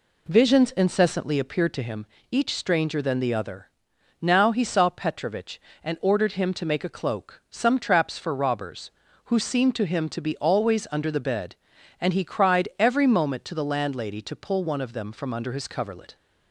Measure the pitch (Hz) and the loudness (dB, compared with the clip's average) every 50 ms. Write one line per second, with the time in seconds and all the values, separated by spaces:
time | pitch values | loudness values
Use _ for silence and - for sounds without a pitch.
0 | _ _ _ _ _ - 160 220 269 233 262 269 254 - - - 185 180 - - | _ _ _ _ _ 4 4 6 6 8 6 6 4 4 2 0 0 0 4 4
1 | 180 170 - 160 - - 151 139 131 _ - 180 170 165 - - 120 117 110 107 | 2 2 2 -4 -4 -2 -2 -2 -2 _ 0 0 0 0 -2 -4 -6 -6 -6 -8
2 | 107 _ _ _ _ _ - 262 285 - - - - - 175 160 160 156 156 151 | -10 _ _ _ _ _ -2 -2 -2 -2 -6 -6 0 0 2 2 2 0 -2 -2
3 | 139 139 127 127 131 120 117 110 104 - 92 92 - _ _ _ _ _ _ _ | -2 0 0 0 0 0 0 -2 -2 -6 -10 -14 -16 _ _ _ _ _ _ _
4 | _ _ _ _ 165 175 175 190 202 226 220 233 247 - - 202 180 180 _ - | _ _ _ _ 0 4 4 6 4 4 2 0 -2 0 2 2 2 2 _ -2
5 | - 170 - - - 113 104 98 90 - - - _ - - _ - 156 170 - | -4 -4 -4 -2 -8 -6 -6 -6 -10 -10 -16 -18 _ -20 -20 _ -6 -6 -6 0
6 | - 190 202 202 214 208 - 190 190 180 185 - 175 160 151 151 - 175 - - | 2 2 2 2 2 0 0 -2 -2 -2 -2 -4 -2 -2 -2 -2 -2 -8 -10 -4
7 | - 143 113 98 - - - _ _ _ - - - 233 254 254 - - 196 170 | -2 -2 -2 -2 -6 -14 -20 _ _ _ -10 0 0 2 2 2 2 2 2 2
8 | 160 - - - - 165 143 131 139 131 120 101 101 87 90 - - - _ _ | 2 0 -6 -8 -6 -6 -2 0 0 0 0 -2 -6 -12 -12 -16 -18 -20 _ _
9 | _ _ _ _ _ - 240 226 - - - 247 254 262 247 - 214 151 180 170 | _ _ _ _ _ -2 0 0 0 0 0 2 2 2 2 0 -2 0 0 -2
10 | 156 156 - 175 147 156 - - - 160 185 208 220 233 226 220 - - - 151 | -2 -2 -4 -4 -4 -4 -4 0 2 2 2 4 2 2 0 0 -2 -4 -4 -2
11 | 147 160 151 143 123 135 123 107 90 - - _ _ _ _ _ - - _ _ | -2 -2 -2 -2 -2 -2 -4 -4 -6 -8 -12 _ _ _ _ _ -20 -20 _ _
12 | 170 185 170 196 175 - - - 196 190 180 180 180 - _ - 208 247 240 277 | -2 0 0 0 -2 -4 0 2 2 4 4 2 0 -2 _ 0 0 2 4 4
13 | 285 262 233 180 156 143 135 120 _ - 160 156 147 147 143 143 147 143 135 127 | 4 4 4 4 2 0 -2 -4 _ -8 -6 -4 -2 -2 -2 -2 -2 -2 -2 -4
14 | 113 104 101 107 104 - 147 _ - - 196 190 180 156 147 139 135 117 120 120 | -6 -6 -6 -8 -8 -10 -12 _ -4 -2 -2 -2 0 -2 -2 -4 -4 -6 -6 -6
15 | 104 104 110 - 143 131 120 117 117 123 123 139 - - - 139 113 98 92 87 | -6 -6 -8 -8 -6 -4 -4 -4 -4 -6 -6 -6 -8 -6 -6 -6 -6 -6 -8 -14
16 | - - - _ _ _ _ _ _ _ | -16 -20 -20 _ _ _ _ _ _ _